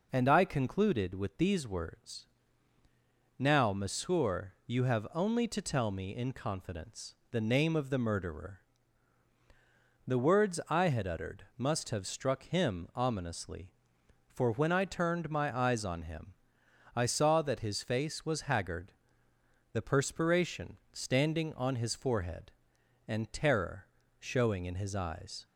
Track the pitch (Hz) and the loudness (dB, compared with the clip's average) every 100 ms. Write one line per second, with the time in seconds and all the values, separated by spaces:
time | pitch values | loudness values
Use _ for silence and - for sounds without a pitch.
0 | _ 131 127 160 190 147 131 - 214 135 | _ 2 6 6 6 0 0 2 2 2
1 | 92 92 98 - 180 196 123 92 82 - | 0 -2 -6 0 2 2 -2 -4 -4 -8
2 | - - - _ _ _ _ _ _ _ | -16 -16 -18 _ _ _ _ _ _ _
3 | _ _ _ - 135 151 113 98 98 - | _ _ _ 0 4 6 6 2 -2 -4
4 | - 175 117 87 95 _ - 120 127 113 | 0 2 2 0 -4 _ -2 0 2 0
5 | 104 165 208 233 233 - - 143 110 95 | 0 -2 0 2 0 -2 -2 0 0 -2
6 | 95 110 123 - - 95 - 85 80 - | -6 -4 -4 -4 -6 -6 -6 -10 -12 -14
7 | - _ _ 117 110 131 160 160 135 135 | -16 _ _ -2 2 4 4 0 0 0
8 | 113 104 87 78 82 101 _ _ _ _ | 0 0 -2 -8 -12 -16 _ _ _ _
9 | _ _ _ _ _ _ _ _ _ _ | _ _ _ _ _ _ _ _ _ _
10 | - 127 135 202 208 165 - 160 180 120 | -4 0 4 4 2 -2 -2 2 2 2
11 | 92 82 82 - - - 131 160 - 110 | -2 -4 -6 -10 -18 -4 0 0 -2 -6
12 | 92 - 131 131 - 170 156 90 82 - | -4 -4 -2 -2 -2 0 0 -2 -8 -2
13 | 127 107 85 85 - 87 90 _ _ _ | 0 0 -6 -8 -10 -12 -12 _ _ _
14 | _ _ _ - 123 113 156 180 196 - | _ _ _ 0 0 2 2 2 0 -2
15 | 170 170 156 151 147 117 123 120 104 85 | -2 0 -2 -2 -2 2 2 2 -2 -4
16 | 80 80 87 - _ _ _ _ - 120 | -6 -10 -12 -20 _ _ _ _ -8 -2
17 | 120 - 151 160 147 113 110 98 - 123 | 0 4 4 4 2 -2 -2 -4 -2 -2
18 | 156 - - 156 - 120 90 85 92 _ | -2 -6 -4 -4 2 0 2 -6 -8 _
19 | _ _ _ _ _ _ _ 113 - 139 | _ _ _ _ _ _ _ -4 2 0
20 | - - 165 175 175 - 92 104 _ - | 2 -2 2 2 2 -4 -12 -14 _ -14
21 | - 127 156 160 156 - 127 127 117 - | 0 4 4 2 -2 -2 -2 0 -2 -2
22 | 135 113 87 85 - _ _ _ _ _ | 0 0 -2 -8 -14 _ _ _ _ _
23 | - 110 110 - 151 113 82 87 - _ | -6 -4 -4 0 2 2 0 -6 -18 _
24 | _ _ - 127 120 95 90 90 101 98 | _ _ -4 2 2 2 -2 -4 -4 -4
25 | 87 85 92 - - | -4 -6 -10 -14 -14